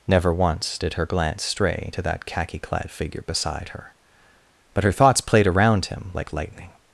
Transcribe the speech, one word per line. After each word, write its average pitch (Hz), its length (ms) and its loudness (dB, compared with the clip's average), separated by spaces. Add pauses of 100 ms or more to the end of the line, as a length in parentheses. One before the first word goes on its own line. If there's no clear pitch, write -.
Never 90 260 4
once 85 440 0
did - 180 -4
her 82 120 0
glance 82 380 -2
stray - 480 -2
to - 120 -6
that 85 220 -4
khaki 82 340 -6
clad 82 300 -6
figure - 360 -8
beside - 440 -6
her, - 260 -16 (800)
but 92 100 0
her 101 80 4
thoughts 131 300 6
played 104 260 4
around 95 400 4
him - 260 -10
like - 200 -6
lightning. 82 380 -8 (220)